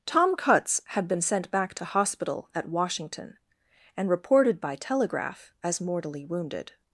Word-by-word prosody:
Tom 355 +3 +5
Cutts - - +4
had 200 -4 -2
been 180 -1 -1
sent 185 +1 +1
back 190 -1 0
to - - -7
hospital 200 0 -1
at 165 - -4
Washington, 170 -2 -4 0.6
and 190 +1 -1
reported 230 +4 +4
by 140 - -4
telegraph 255 - -3
as 175 +1 -1
mortally 170 -5 -5
wounded. 170 0 -6
180 Hz, 145 wpm, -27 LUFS, 170-205 Hz, 0.6 s, Tom